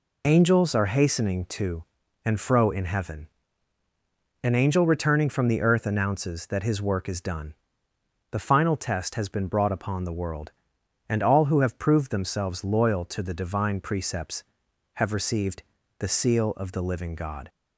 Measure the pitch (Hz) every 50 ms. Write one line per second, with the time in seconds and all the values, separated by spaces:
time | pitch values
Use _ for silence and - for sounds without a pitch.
0 | _ _ _ _ - 147 156 170 175 170 185 180 180 156 - 113 104 95 104 139
1 | 143 139 - - 113 101 92 90 87 _ - - 107 92 85 82 80 _ _ _
2 | _ _ _ _ _ 113 110 98 - - 127 120 113 104 - 98 92 85 95 98
3 | 90 - 78 76 76 - _ _ _ _ _ _ _ _ _ _ _ _ _ _
4 | _ _ _ _ _ _ _ _ - 123 120 120 131 147 143 180 175 165 160 -
5 | - 151 147 147 151 139 - - 123 117 117 104 - 113 117 113 - 104 101 104
6 | 98 101 98 - - 92 85 82 - _ 101 98 95 117 107 98 101 101 98 92
7 | - - 92 87 _ 95 85 78 76 76 - _ _ _ _ _ _ _ _ _
8 | _ _ _ _ _ _ - 107 - - 139 139 160 165 156 - - - 104 92
9 | - - - 120 104 98 - 107 98 87 - 104 101 101 98 90 - - 95 92
10 | 92 87 82 85 87 85 80 76 76 - _ _ _ _ _ _ _ _ _ _
11 | _ - 113 107 101 110 131 151 160 139 160 143 135 123 - _ - 151 151 156
12 | 139 - - 101 92 - - 104 98 95 90 - - 98 104 110 117 117 104 90
13 | 87 - - - 92 92 87 85 95 87 98 101 104 104 101 95 - - 104 95
14 | - - - 85 78 - - - - _ _ _ _ _ _ _ _ _ _ -
15 | 113 101 107 101 - - 120 107 101 95 - - _ _ _ _ _ _ _ _
16 | 104 98 - - - 123 117 117 110 107 - - 98 92 92 95 90 92 90 82
17 | 90 85 82 80 85 78 76 69 64 - _ _ _ _ _